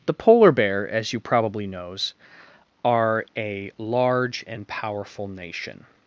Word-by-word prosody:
The 165 - 0
polar 225 +3 +8
bear, 100 -7 0
as 110 +1 -3
you 120 - -3
probably 110 -2 -1
knows, 95 +1 -6 0.7
are 115 -2 +2
a 100 -3 -6
large 125 +2 0
and 110 -3 -12
powerful 105 -1 -8
nation. 90 -3 -11
110 Hz, 130 wpm, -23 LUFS, 100-120 Hz, 0.7 s, polar